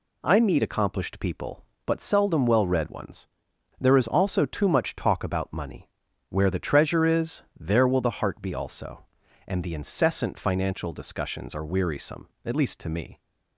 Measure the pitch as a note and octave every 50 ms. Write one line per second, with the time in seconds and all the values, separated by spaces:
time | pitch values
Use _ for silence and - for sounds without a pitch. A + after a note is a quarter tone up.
0 | _ _ _ _ - - E3+ A3+ A#3+ G#3 F3 C#3 A2 - - - G#2 F#2+ - G2
1 | F2 - - - - F#2 D#2+ - C#2+ A1+ - - - _ _ _ _ - D3 -
2 | - - G#3 G3+ G3+ G3+ F3 D3 B2+ A#2 A2+ A2 G2+ F2+ F2+ E2 D#2 - - -
3 | G#1 - - - - _ _ _ _ _ _ _ _ _ _ _ - B2+ C3+ C3+
4 | B2 - - - F#3 G3 - G#3 D3+ - - - G3+ F#3+ D#3+ B2+ - - - -
5 | - A2+ F#2+ - - D#2+ E2+ E2 D#2 - - E2 D2 - - - - _ _ _
6 | _ _ _ _ _ _ F#2+ F#2+ G2 F#2+ E2+ F2 - - - C#3+ D#3+ - E3+ E3
7 | D#3+ D#3+ E3 E3 D#3+ D#3+ - - _ _ _ - D#2+ D#2+ G2+ A#2+ C3 B2+ C3 C3
8 | A#2+ A#2+ A2 - - G2+ F2 - - F#2+ D#2+ C2 C#2 C2 - - - - - -
9 | - _ _ _ _ _ _ _ _ - F#2+ F2+ E2 F2+ E2 D2+ D2 - - -
10 | E3 E3 - - B2+ F#2+ - - - G2+ F#2 F#2 F#2+ G2 F#2+ - - E2+ D#2+ -
11 | - - - - D2+ - - - - - - D2+ D#2 D2+ F2 F#2+ F#2 E2+ D2+ C#2
12 | - - - G1+ - _ _ _ _ - A#2+ D3+ C#3+ - - _ - E2 D#2+ E2+
13 | C2 - - _ _ _ _ _ _ _ _